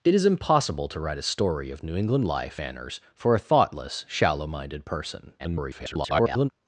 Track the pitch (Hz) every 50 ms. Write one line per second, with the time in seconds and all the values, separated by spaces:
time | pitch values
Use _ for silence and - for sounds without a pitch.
0 | _ 175 185 202 180 202 190 170 - - 156 143 - - 73 71 71 71 - 80
1 | 78 78 73 71 - - - - 107 92 80 71 69 67 69 71 - 80 82 92
2 | 104 107 127 139 120 85 73 67 62 65 - - 73 65 64 62 62 64 - -
3 | _ _ _ _ - 117 117 107 - - 156 139 104 - - 73 64 - - -
4 | - - - - 110 87 73 73 76 76 78 73 71 71 73 73 - - 87 78
5 | - - - - - - _ _ 67 85 85 82 71 67 64 - - - - -
6 | 69 - - - 117 - - 120 143 139 _ _ _